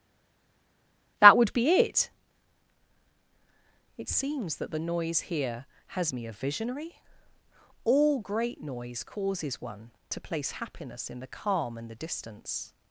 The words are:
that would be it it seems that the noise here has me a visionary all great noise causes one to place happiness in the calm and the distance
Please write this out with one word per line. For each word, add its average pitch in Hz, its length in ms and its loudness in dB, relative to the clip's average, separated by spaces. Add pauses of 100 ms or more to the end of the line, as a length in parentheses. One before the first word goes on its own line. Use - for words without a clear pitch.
(1200)
that 208 180 12
would 233 160 4
be 247 160 2
it - 400 2 (1900)
it 233 120 -10
seems 269 480 -2
that - 160 -6
the 156 80 -4
noise 165 400 -2
here 131 460 -4 (220)
has 175 240 -4
me 120 140 -6
a 113 60 -8
visionary 247 600 -6 (920)
all 285 360 4
great 226 420 -4
noise 123 420 -8
causes 196 580 -4
one 110 300 -10 (180)
to - 100 -6
place 151 320 -6
happiness 131 580 -10
in 127 100 -8
the 127 80 -10
calm 139 500 -4
and 117 120 -10
the 113 60 -10
distance - 760 -10 (160)